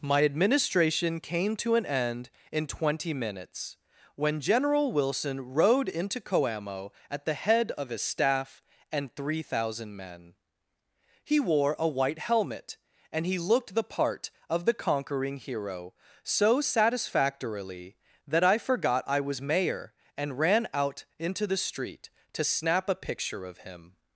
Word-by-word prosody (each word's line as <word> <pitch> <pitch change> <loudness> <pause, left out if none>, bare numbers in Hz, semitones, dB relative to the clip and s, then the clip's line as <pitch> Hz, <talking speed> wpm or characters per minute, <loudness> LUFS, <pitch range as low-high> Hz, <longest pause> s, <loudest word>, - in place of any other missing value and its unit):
My 140 +1 +4
administration 170 - +3
came 180 +6 -1
to 230 +2 +2
an 230 -2 +2
end 125 -2 -2 0.2
in 155 0 -1
twenty 155 +2 -1
minutes, 105 - -6 0.4
when 150 +1 0
General 285 - +3
Wilson 135 - -1
rode 230 - +5
into 190 +9 -2
Coamo 100 - -2 0.2
at 145 0 -6
the 155 - 0
head 225 +8 +3
of 140 -3 -6
his 115 -3 -4
staff 135 -1 0 0.3
and 140 -5 -4
three 155 +3 -3
thousand 110 -4 -4
men. 85 -3 -14 0.9
He 300 0 +3
wore 150 - +2
a 165 - +1
white 135 0 0
helmet, 230 +4 -1 0.3
and 160 +2 -2
he 185 0 0
looked 220 +5 +1
the 225 - +3
part - - -2 0.2
of 170 +1 -1
the 235 - +5
conquering 140 - -2
hero 100 -9 -7 0.3
so 230 +7 +4
satisfactorily 135 - 0 0.3
that 165 +2 +3
I 185 +4 +7
forgot 230 - +1
I 140 +1 +1
was 140 -2 -4
Mayor 155 +7 -1 0.2
and 145 -2 -4
ran 205 +9 +4
out 140 -1 -2
into 185 +5 -2
the 190 -1 -1
street - - -4 0.2
to - - -1
snap 180 +4 +2
a 190 - +3
picture 95 - -5
of 90 -1 -12
him. 90 0 -16
150 Hz, 145 wpm, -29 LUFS, 130-190 Hz, 0.9 s, I